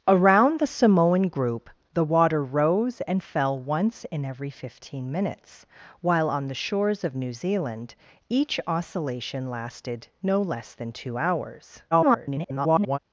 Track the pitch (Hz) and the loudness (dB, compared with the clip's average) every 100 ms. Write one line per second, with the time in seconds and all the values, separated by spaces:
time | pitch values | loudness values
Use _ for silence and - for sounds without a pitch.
0 | - 190 190 196 262 311 302 - 226 185 | 4 6 6 6 4 2 -2 4 4 6
1 | 170 180 190 143 123 117 - - _ 175 | 6 4 0 0 -2 -2 -8 -20 _ -2
2 | 156 165 165 156 135 143 156 190 247 240 | 2 4 4 2 0 0 2 2 -2 -6
3 | - 190 - 156 135 135 127 151 214 - | -4 -4 -2 -2 0 -2 -4 -2 -2 -4
4 | - 156 135 127 139 - 123 _ - 139 | -10 -6 -6 -8 -10 -10 -16 _ -12 -10
5 | 127 156 196 - _ - _ - - - | -6 -4 -4 -6 _ -20 _ -20 -20 -6
6 | 175 170 156 139 139 135 - 202 208 208 | 0 2 2 0 -4 -6 -4 -2 -2 -2
7 | 160 131 127 120 180 202 139 113 120 - | -4 -4 -6 -6 -4 -2 -4 -6 -12 -16
8 | _ _ _ 247 294 - - 165 170 185 | _ _ _ -2 0 -4 -4 -4 -4 -6
9 | 143 123 - 135 131 120 117 - - 117 | -4 -6 -6 -8 -6 -6 -8 -10 -10 -10
10 | - _ 190 196 190 120 - - 117 - | -10 _ -2 0 -2 -6 -10 -10 -10 -8
11 | 127 120 165 165 117 - - - _ 330 | -8 -4 -2 -2 -4 -14 -20 -20 _ 4
12 | 311 247 - 139 165 139 143 160 147 139 | 4 2 0 -6 -6 -2 2 2 2 -4
13 | _ | _